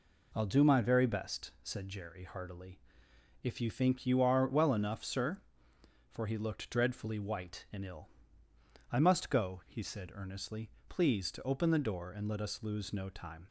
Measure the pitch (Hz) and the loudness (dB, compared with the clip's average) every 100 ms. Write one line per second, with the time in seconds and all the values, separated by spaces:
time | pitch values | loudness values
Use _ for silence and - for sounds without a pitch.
0 | _ - _ 113 104 135 147 131 110 127 | _ -20 _ -4 2 6 8 6 6 4
1 | 127 104 - - - - - 104 95 98 | 4 0 -4 -10 -10 -14 -10 -8 -8 -10
2 | 85 85 92 98 90 87 92 95 - - | -10 -12 -10 -8 -8 -10 -14 -16 -20 -20
3 | - - _ - 123 - 117 - 131 127 | -20 -20 _ -6 -6 -2 -4 2 2 4
4 | 127 127 127 131 131 135 160 110 104 113 | 2 4 6 4 4 4 4 4 0 -4
5 | - 135 127 196 - _ - _ - _ | -4 -2 -2 -4 -12 _ -20 _ -20 _
6 | _ - 107 110 110 104 - 120 120 123 | _ -8 -4 -2 -4 -6 -2 2 2 0
7 | 107 107 101 101 90 - - 98 95 80 | -6 -4 -4 -6 -6 -14 -10 -8 -8 -8
8 | - - - - - _ _ - - 120 | -14 -20 -20 -20 -20 _ _ -20 -4 4
9 | 165 180 - 127 95 92 - - - 104 | 4 4 2 2 2 -8 -10 -8 -6 -8
10 | 90 98 95 95 - 107 110 - - - | -10 -8 -8 -8 -8 -8 -10 -14 -10 2
11 | 170 107 92 - 127 139 170 160 123 92 | 2 2 -2 -6 -4 0 2 2 0 -4
12 | 87 98 104 107 104 - 110 104 98 101 | -6 -6 -4 -2 -4 -4 -4 -4 -4 -4
13 | 95 - 82 82 92 | -6 -8 -12 -12 -14